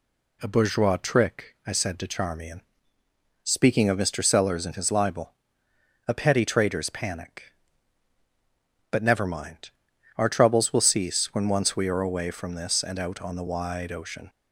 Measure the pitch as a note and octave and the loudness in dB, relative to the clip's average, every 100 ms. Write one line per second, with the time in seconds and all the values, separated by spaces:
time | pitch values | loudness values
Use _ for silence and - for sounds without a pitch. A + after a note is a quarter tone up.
0 | _ _ _ _ A2 A#2 G#2+ - G#2 F2+ | _ _ _ _ 0 2 2 4 2 2
1 | - B2+ G2+ - - _ - G2 G2+ F2+ | 2 2 2 -2 -20 _ -6 -4 -4 -6
2 | F#2+ - F2+ D#2+ E2 E2+ _ _ _ _ | -8 -4 -6 -6 -10 -14 _ _ _ _
3 | _ _ _ _ - - C3 A#2+ G#2 F#2+ | _ _ _ _ -4 4 4 6 2 2
4 | G2 - - G#2 G2 E2+ F2+ F2 F2 G#2 | -2 0 2 4 2 -2 -6 -6 -2 0
5 | G2+ E2+ D#2+ _ _ _ _ _ _ _ | 0 -4 -12 _ _ _ _ _ _ _
6 | - A#2+ D#3 C3 A2 - G#2 E2+ - - | -6 0 2 2 2 2 0 -2 -6 -8
7 | G#2 E2 - - - _ _ _ _ _ | -8 -8 -12 -20 -20 _ _ _ _ _
8 | _ _ _ _ _ _ _ _ _ A2+ | _ _ _ _ _ _ _ _ _ 0
9 | A2+ A2+ F#2+ D#2+ D2+ D#2+ - _ _ _ | 4 4 2 -4 -8 -14 -20 _ _ _
10 | _ - A2+ - A#2 A#2 - A#2+ - A2 | _ -2 -2 6 6 6 2 2 2 2
11 | F2 - - A2 G2+ G2+ G2 - F#2+ F2+ | -2 -4 -4 -2 0 0 0 -2 0 0
12 | F#2+ F2+ F2 - F2+ F2 F2 - - F#2+ | 0 -2 -4 -6 -8 -8 -4 -4 -4 -6
13 | F2+ F#2+ F2+ F2+ F2+ F2 F2 F2 F2 E2+ | -6 -6 -8 -8 -4 -4 -4 -6 -8 -10
14 | E2 D#2+ D#2+ _ _ | -12 -14 -16 _ _